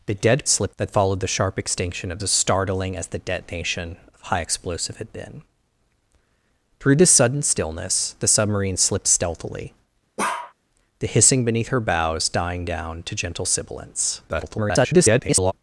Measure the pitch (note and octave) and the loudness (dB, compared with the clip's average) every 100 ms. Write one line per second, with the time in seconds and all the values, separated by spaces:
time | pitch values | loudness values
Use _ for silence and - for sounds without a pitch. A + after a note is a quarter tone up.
0 | - G#2 A2+ B2 - - G2+ - G#2 G#2 | -6 0 2 2 2 0 -2 -4 -2 2
1 | G2 G2 F#2+ - F#2+ - - - F2+ - | 2 0 -4 -2 -2 -2 -6 -4 -4 -6
2 | G2 E2 F#2 - - F#2+ F#2+ F#2+ F#2 F2 | -8 -6 -2 0 2 2 2 -2 -4 -6
3 | - F#2+ - F2 - E2+ E2+ - E2+ F2 | -8 -8 -6 -6 -6 -8 -6 -6 -8 -12
4 | - _ - F#2 D#2+ - F#2 E2+ - A#2 | -20 _ -6 -4 -4 -6 -6 -6 -8 -10
5 | G#2+ - - B2 - _ _ _ _ _ | -14 -14 -14 -16 -20 _ _ _ _ _
6 | _ _ _ _ _ _ _ _ C#3 C#3+ | _ _ _ _ _ _ _ _ 4 6
7 | F3+ - A#2+ C#3+ - - D#2+ E2 F#2 - | 8 6 4 2 -2 -2 -4 -6 -4 -4
8 | - - G#2+ - G#2 G2+ G2 F2+ - G2+ | -4 -2 0 2 2 0 0 0 0 0
9 | - - F2 E2 - - - _ _ _ | 0 0 0 -4 -10 -10 -14 _ _ _
10 | _ - - - - _ _ _ _ _ | _ -6 -4 -4 -12 _ _ _ _ _
11 | A2+ A#2+ - C3 A#2 A2+ A2+ C3 A2 E2+ | 0 4 6 4 2 0 0 -2 0 0
12 | E2 D#2+ - G2+ F2 F2+ F2 E2 E2 E2+ | 0 -2 -2 -2 -2 -4 -4 -6 -6 -10
13 | - G#2+ F2 F2 F#2 - - - - - | -8 -6 -6 -6 -2 -2 -4 -12 -10 -4
14 | - - _ D#2+ - A2 G#2 F#2+ B2 F3 | -4 -4 _ -6 -4 -4 2 2 6 6
15 | C3 A2+ - C#3 F#2 - | 6 4 4 2 2 0